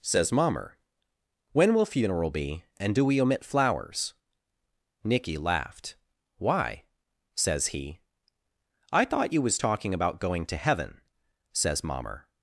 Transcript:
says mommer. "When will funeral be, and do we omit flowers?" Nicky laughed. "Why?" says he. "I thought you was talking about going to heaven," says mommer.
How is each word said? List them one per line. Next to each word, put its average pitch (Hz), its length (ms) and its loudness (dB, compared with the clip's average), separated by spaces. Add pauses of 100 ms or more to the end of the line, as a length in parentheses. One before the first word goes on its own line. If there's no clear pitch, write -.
says 85 300 2
mommer. 120 460 0 (720)
"When 190 220 6
will 220 120 4
funeral 92 460 0
be, 76 320 -4 (140)
and 101 180 0
do 139 100 6
we 135 160 4
omit 131 240 2
flowers?" 120 720 -2 (880)
Nicky 107 340 0
laughed. 80 580 -4 (420)
"Why?" 135 480 -2 (500)
says 76 320 0
he. 73 320 -8 (920)
"I 170 140 2
thought - 280 -2
you 156 80 2
was 120 180 0
talking 107 360 -2
about 87 280 -2
going 87 240 -2
to 85 120 -6
heaven," 80 440 -2 (500)
says - 320 -2
mommer. 64 460 -8 (140)